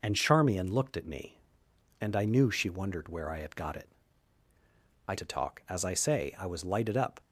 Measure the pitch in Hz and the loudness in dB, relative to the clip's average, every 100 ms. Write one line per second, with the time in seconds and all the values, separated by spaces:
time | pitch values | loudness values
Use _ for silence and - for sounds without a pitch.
0 | 110 104 - 151 147 95 90 113 131 - | 0 2 6 8 6 4 0 0 0 -6
1 | 80 71 - - _ _ _ _ _ _ | -8 -10 -10 -16 _ _ _ _ _ _
2 | 107 101 104 123 127 - 101 87 98 87 | 0 2 4 4 4 2 -2 -2 -4 -4
3 | 78 82 78 78 78 - 78 73 - _ | -6 -6 -6 -6 -8 -6 -6 -6 -14 _
4 | _ _ _ _ _ _ _ _ _ _ | _ _ _ _ _ _ _ _ _ _
5 | - 95 - - 69 - - 90 92 90 | -8 -8 -4 -4 -4 -6 -8 -4 -2 0
6 | - 143 71 - 92 85 90 101 110 110 | 2 2 0 -6 -6 -6 -2 0 0 0
7 | 127 - _ | -2 -6 _